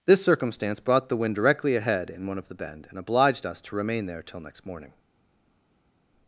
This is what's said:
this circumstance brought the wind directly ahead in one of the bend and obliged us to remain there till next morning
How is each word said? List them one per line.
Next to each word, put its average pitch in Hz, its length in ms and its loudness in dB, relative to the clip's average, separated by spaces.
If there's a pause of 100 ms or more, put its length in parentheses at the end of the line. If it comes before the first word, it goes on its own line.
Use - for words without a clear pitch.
this 190 180 6
circumstance 113 540 0
brought 131 300 2
the 131 60 2
wind 110 200 0
directly 135 400 2
ahead 104 340 -2
in 90 160 -10
one 98 140 -6
of 92 80 -14
the 92 80 -14
bend 78 340 -12
and 98 80 -14
obliged 120 480 2
us 85 160 -8
to - 140 -14
remain 107 320 -4
there 82 160 -10
till - 160 -14
next - 260 -18
morning 78 280 -14 (1300)